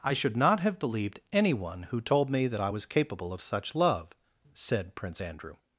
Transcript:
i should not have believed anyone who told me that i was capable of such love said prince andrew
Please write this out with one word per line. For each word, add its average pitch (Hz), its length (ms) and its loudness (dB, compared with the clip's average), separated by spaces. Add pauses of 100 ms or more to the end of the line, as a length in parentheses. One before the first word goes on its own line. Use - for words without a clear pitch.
i 139 100 2
should 131 220 0
not 165 260 6
have 190 180 0
believed 110 400 -2 (120)
anyone 101 520 0
who 117 180 -4
told 143 280 4
me 131 180 2
that 113 140 -2
i 98 100 0
was 101 200 -4
capable 92 460 0
of 92 80 -8
such - 340 -6
love 139 360 2 (440)
said 92 400 -4
prince 90 280 -8
andrew 80 340 -10 (240)